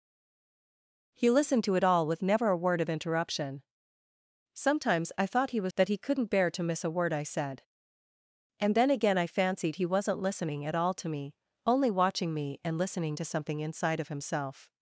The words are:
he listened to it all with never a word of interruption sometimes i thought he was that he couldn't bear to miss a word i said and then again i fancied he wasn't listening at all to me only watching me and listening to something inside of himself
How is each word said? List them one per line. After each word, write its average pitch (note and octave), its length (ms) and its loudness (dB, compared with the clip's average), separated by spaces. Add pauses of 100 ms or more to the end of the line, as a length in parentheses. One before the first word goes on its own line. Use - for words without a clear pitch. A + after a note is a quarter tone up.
(1160)
he A#3+ 140 4
listened B3+ 360 4
to F#3+ 100 2
it F3+ 80 4
all F3 240 4
with E3 160 -2
never A3 240 2
a F3+ 100 2
word F3 240 0
of D#3+ 80 0
interruption D#3+ 720 -4 (920)
sometimes A#3 600 0
i G3 120 0
thought C4 240 0
he A#3 80 -2
was F#3 160 -4
that F#3+ 140 2
he G#3 80 0
couldn't C#4 320 -2
bear F#3 220 2
to - 120 -4
miss E3+ 200 -2
a E3+ 80 -2
word E3+ 200 -2
i D3+ 120 -2
said C#3 400 -6 (960)
and G#3 160 2
then B3+ 160 4
again G#3 260 4
i F3 100 2
fancied F#3 500 -2
he F#3 80 0
wasn't F#3+ 360 0
listening D#3 440 -4
at D#3+ 100 -4
all F3 180 0
to - 160 -6
me C#3+ 280 -6 (280)
only C4 240 4
watching F#3 460 0
me C#3+ 280 -4
and D#3+ 140 -2
listening E3 400 -2
to E3 80 -6
something D3+ 380 -4
inside D#3+ 400 -2
of - 80 -8
himself C#3+ 600 -6 (240)